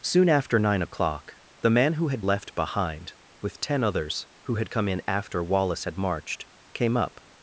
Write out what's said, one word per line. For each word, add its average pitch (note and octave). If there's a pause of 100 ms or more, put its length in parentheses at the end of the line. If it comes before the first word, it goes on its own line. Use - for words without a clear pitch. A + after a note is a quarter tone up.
Soon F3+
after C#3+
nine G#2
o'clock D#2+ (240)
the A#2
man B2
who D#3+
had C3
left G2
behind, E2 (260)
with -
ten C#3
others, F2 (200)
who A#2+
had G#2
come G#2
in F#2
after G2
Wallace F#2
had E2+
marched, F2+ (280)
came A#2+
up. G2 (240)